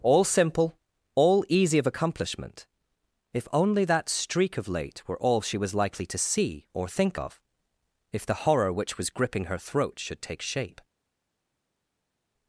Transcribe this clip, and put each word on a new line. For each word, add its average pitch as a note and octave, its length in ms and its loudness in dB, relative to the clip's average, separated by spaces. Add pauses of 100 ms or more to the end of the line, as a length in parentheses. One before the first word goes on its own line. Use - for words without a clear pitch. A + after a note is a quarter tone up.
All D3 200 6
simple, E3 540 2 (380)
all F3+ 320 6
easy E3 300 4
of C3 80 2
accomplishment, - 800 -4 (680)
if A#2+ 200 -4
only G3 320 2
that E3 240 0
streak - 480 -2
of G#2 100 -6
late E2 400 -6
were F2+ 120 -6
all A#2+ 220 2
she - 160 -6
was G2 180 -2
likely G2+ 320 -2
to - 100 -6
see F2+ 560 -2
or F2+ 140 -4
think F#3+ 320 -2
of. C2+ 240 -8 (720)
If G#2+ 120 -6
the G#2+ 100 -2 (100)
horror A#2 280 2
which G2 240 -4
was F2+ 140 -6
gripping G#2+ 340 -2
her F2 140 -4
throat - 400 -4
should - 240 -10
take - 180 -10
shape! - 400 -8 (1700)